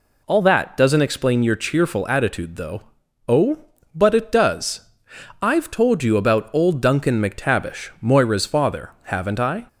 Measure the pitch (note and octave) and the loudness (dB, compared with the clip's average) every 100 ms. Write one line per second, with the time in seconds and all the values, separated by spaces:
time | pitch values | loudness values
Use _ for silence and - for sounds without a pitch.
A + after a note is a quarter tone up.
0 | _ _ - G3 F#3 D3+ D2 - C3 D3+ | _ _ -2 2 4 2 0 2 4 4
1 | C#3 - C3 A#2+ A#2 G#2+ - D#3 E3+ G#2 | 0 -2 0 2 2 0 -2 0 0 -2
2 | F#2+ C3+ A2+ - E2 E2+ D#2+ G2+ _ _ | -2 0 -2 -4 -10 -10 -10 -10 _ _
3 | _ _ - B2 A3+ D4+ - _ _ D#3+ | _ _ 0 2 2 -2 -10 _ _ 0
4 | G#3 A3+ A3 A3+ D3+ E2 - - _ _ | 2 2 0 0 2 -2 -8 -10 _ _
5 | _ - - - G#3 D#4+ - - B3 G3+ | _ -20 -20 -6 -2 -2 -4 0 0 2
6 | B2 G#2+ A2 A2 - D#3 F3 D3 B2+ C#3 | 2 2 2 0 0 0 0 2 0 2
7 | C#3 A2+ G2+ - - A#2 D2+ - - - | 0 0 -2 -4 -2 -2 -4 -14 -16 -8
8 | A2 C#3 A#2+ G2+ - D3+ C3 E2 - _ | 2 2 4 0 -2 -2 -2 -4 -14 _
9 | - G2 G2 G#2 B2 F#3+ A#3 _ | -8 -6 -4 -4 -4 -6 -12 _